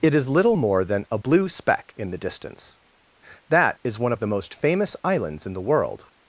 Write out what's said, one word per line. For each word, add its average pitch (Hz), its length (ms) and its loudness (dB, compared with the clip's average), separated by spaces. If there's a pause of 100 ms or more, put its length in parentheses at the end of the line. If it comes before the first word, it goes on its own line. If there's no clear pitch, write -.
It 156 140 4
is 135 120 2
little 190 280 4
more 101 320 2
than 101 260 -2
a 110 80 -2
blue 170 320 2
speck - 480 -2
in 98 140 -6
the 90 80 -8
distance. - 580 -10 (720)
That 156 340 4
is 110 140 -4
one 120 160 0
of 110 80 0
the 113 80 -2
most 104 260 -2
famous 180 520 0
islands 95 420 -2
in 98 60 -6
the 92 160 -6
world. 90 380 0 (220)